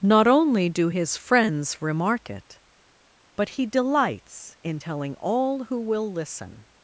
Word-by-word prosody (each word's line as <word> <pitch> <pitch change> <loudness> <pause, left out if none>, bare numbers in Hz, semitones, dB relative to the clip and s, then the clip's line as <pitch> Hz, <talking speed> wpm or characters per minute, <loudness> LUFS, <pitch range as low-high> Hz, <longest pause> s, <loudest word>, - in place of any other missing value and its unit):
Not 215 +2 +7
only 255 - +5
do 170 0 0
his 170 -2 -1
friends 165 - +2
remark 170 +10 -1
it, 100 -1 -15 0.7
but 205 +5 -4
he 260 - 0
delights 265 +5 -1
in 160 -2 -5
telling 145 -3 -7
all 260 - -2
who 250 - -3
will 220 -2 -3
listen. 115 - -9
205 Hz, 140 wpm, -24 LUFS, 155-245 Hz, 0.7 s, Not